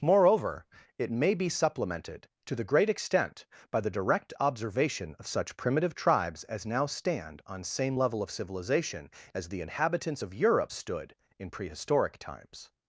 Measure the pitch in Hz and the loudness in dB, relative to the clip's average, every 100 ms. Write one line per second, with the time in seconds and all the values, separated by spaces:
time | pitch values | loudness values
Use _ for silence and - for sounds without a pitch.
0 | 147 196 180 208 101 73 - - - - | 8 8 8 6 0 -6 -14 -20 -20 -4
1 | 120 117 143 170 180 - 156 - 98 85 | -2 2 2 2 0 2 0 0 -2 -4
2 | 85 80 - _ - 120 101 147 208 - | -8 -12 -16 _ -6 -4 4 4 4 0
3 | - 185 90 - - - - 113 104 98 | 0 0 0 -6 -20 -20 -2 0 0 0
4 | 95 185 - - 143 120 110 101 151 - | 2 2 0 0 0 0 -4 0 0 -2
5 | 85 73 - 107 90 - 123 143 170 - | -10 -10 -4 -4 -4 -2 0 2 0 0
6 | - 131 85 82 - 110 107 120 120 - | 2 2 0 -8 -10 -8 -4 -2 -2 -2
7 | 180 139 78 76 - 95 92 - 135 131 | -4 -4 -6 -16 -14 -10 -8 -2 -2 2
8 | 127 110 98 - 92 92 90 151 160 87 | 0 0 -4 -6 -6 -6 0 0 0 -10
9 | 73 - - 95 87 95 80 - 160 170 | -12 -20 -8 -8 -6 -6 -6 -2 0 0
10 | 170 143 98 95 214 156 73 - - 87 | -4 -6 -8 0 2 2 0 -6 -6 -6
11 | 69 - _ _ 95 - 92 - - 147 | -8 -18 _ _ -12 -8 -8 -8 0 0
12 | 90 - - 62 - - - _ | 0 -4 -14 -14 -18 -20 -20 _